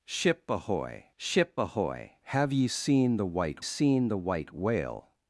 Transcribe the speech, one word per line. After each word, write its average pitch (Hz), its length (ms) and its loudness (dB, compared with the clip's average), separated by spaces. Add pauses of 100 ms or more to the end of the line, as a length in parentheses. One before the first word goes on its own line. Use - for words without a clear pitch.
"Ship - 440 0
ahoy 73 560 -4 (120)
ship - 420 0
ahoy! 73 540 -4 (100)
Have 139 300 -2
ye 135 140 2
seen 127 500 2
the 101 100 0
White 85 380 -2
seen 135 480 2
the 104 100 0
White 87 360 -4
Whale?" 78 580 -4 (180)